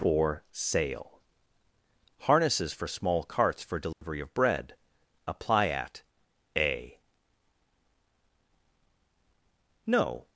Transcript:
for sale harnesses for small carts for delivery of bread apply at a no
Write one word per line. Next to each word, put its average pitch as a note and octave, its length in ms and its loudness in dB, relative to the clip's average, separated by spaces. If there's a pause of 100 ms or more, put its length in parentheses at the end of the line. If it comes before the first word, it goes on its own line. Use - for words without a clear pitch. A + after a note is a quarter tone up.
for D#2 500 2
sale - 680 -4 (1000)
harnesses C#3 520 2
for - 140 -6
small F2 340 0
carts G2 420 0
for - 140 -6
delivery D#2 420 -8
of C#2+ 140 -12
bread G#2+ 400 0 (540)
apply G#2 400 2
at C#2 340 -6 (560)
a B1+ 400 -2 (3000)
no C3 400 0 (100)